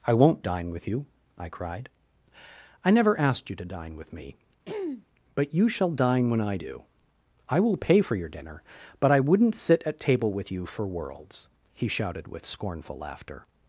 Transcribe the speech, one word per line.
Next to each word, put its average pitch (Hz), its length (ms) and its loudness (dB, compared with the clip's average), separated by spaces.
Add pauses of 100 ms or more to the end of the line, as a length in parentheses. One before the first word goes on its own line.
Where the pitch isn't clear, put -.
"I 120 120 4
won't 151 260 6
dine 90 300 -4
with 85 160 -10
you," 127 180 -4 (320)
I 85 120 -10
cried. 90 380 -10 (960)
"I 180 60 4
never 214 300 4
asked 139 320 0
you 95 60 -6
to 90 80 -10
dine 82 300 -10
with 78 160 -14
me, - 240 -14 (1000)
but 147 180 -2
you 208 160 2
shall 180 220 -2
dine 127 400 2
when 113 100 2
I 101 160 -2
do. 65 300 -10 (640)
I 139 100 2
will 214 160 2
pay 190 260 4
for 196 160 0
your 85 140 -6
dinner, 78 320 -14 (380)
but 139 120 6
I 139 80 6
wouldn't 202 360 4
sit - 320 4
at 156 120 -6
table 123 320 2
with 98 200 -6
you 92 160 -6
for - 180 -6
worlds," 76 640 -8 (240)
he - 140 -4
shouted 92 400 -4
with - 180 -12
scornful 80 540 -6
laughter. 71 480 -12 (220)